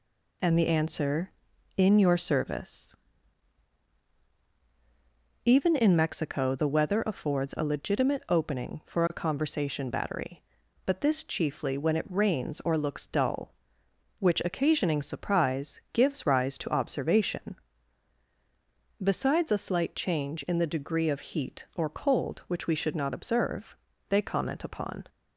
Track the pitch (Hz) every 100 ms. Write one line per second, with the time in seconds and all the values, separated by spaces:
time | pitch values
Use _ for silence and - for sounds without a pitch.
0 | _ _ _ _ 175 165 165 160 156 -
1 | 143 151 185 _ _ _ _ - 185 208
2 | 185 175 - 139 - 67 - - - -
3 | _ _ _ _ _ _ _ _ _ _
4 | _ _ _ _ _ _ _ _ _ _
5 | _ _ _ _ - 262 339 330 214 170
6 | 160 - 156 - 131 135 147 151 151 208
7 | 220 - 151 139 139 - 151 151 - 202
8 | 262 285 - 175 - 131 123 151 _ 170
9 | 170 - 165 143 151 - 143 - 131 113
10 | - - - - _ _ _ _ - 185
11 | 294 311 - - 156 - 139 135 156 156
12 | - 185 208 147 - 147 - 160 143 -
13 | - 156 127 - - _ _ _ _ _
14 | _ _ 185 165 180 - 285 311 175 151
15 | - 180 - 196 135 135 143 - _ -
16 | 277 277 - 135 131 - - 143 120 -
17 | 135 208 - - - 180 _ _ _ _
18 | _ _ _ _ _ _ _ _ _ _
19 | 190 190 262 311 320 208 - 180 170 -
20 | - 160 139 147 - 170 165 160 143 165
21 | 160 143 - 165 131 - - - 156 -
22 | - 226 - - - 175 - 156 160 156
23 | 139 165 - 233 175 - - - _ _
24 | _ 202 208 139 131 - - - - 50
25 | - _ _